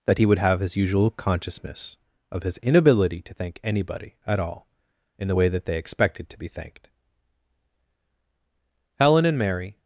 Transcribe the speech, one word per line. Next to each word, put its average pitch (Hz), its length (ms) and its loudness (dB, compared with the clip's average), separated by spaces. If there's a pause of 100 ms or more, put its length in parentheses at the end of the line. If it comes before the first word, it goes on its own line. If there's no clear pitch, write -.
that 101 120 2
he 110 80 4
would 104 140 4
have 92 240 0
his 95 160 -4
usual 98 340 2
consciousness - 840 -6 (340)
of 87 120 -8
his 90 160 -6
inability 117 640 4
to - 100 -20
thank 87 300 -10
anybody - 520 -6 (120)
at 104 120 -2
all 85 280 -8 (500)
in 98 100 -6
the 95 80 0
way 92 160 4
that 90 160 -2
they 85 120 -4
expected - 520 -4
to - 100 -20
be 82 100 -10
thanked. - 400 -16 (2000)
Helen 156 260 4
and 156 140 0
Mary 95 360 -2 (100)